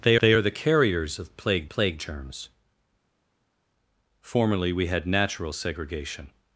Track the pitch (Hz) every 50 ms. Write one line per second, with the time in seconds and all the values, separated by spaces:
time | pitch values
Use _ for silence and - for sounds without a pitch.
0 | - 120 113 117 - 110 110 110 98 101 - - - 151 160 156 139 107 87 85
1 | 80 78 - - 87 - _ - - 117 98 90 78 73 - - 107 95 80 78
2 | - - 76 71 67 65 - - - - _ _ _ _ _ _ _ _ _ _
3 | _ _ _ _ _ _ _ _ _ _ _ _ _ _ _ _ _ _ _ _
4 | _ _ _ _ _ - - 120 117 107 104 95 90 90 90 92 90 85 90 85
5 | 78 92 95 98 101 98 - - 87 78 73 - - 90 78 85 80 76 85 76
6 | 69 - - - 71 69 _ _ _ _ _